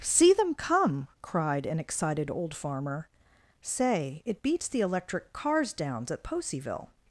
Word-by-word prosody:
"See 345 +3 +9
them 390 -7 +2
come!" 215 - +2
cried 150 -5 -1
an 160 - -2
excited 155 -2 -2
old 165 0 -4
farmer. 140 +1 -5 0.5
"Say, 170 - 0
it 225 -5 -4
beats 315 +6 +1
the 250 - 0
electric 185 -2 -2
cars 300 -4 0
downs 130 -7 -5
at - - -6
Poseyville!" 165 - -5
170 Hz, 145 wpm, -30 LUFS, -, 0.5 s, See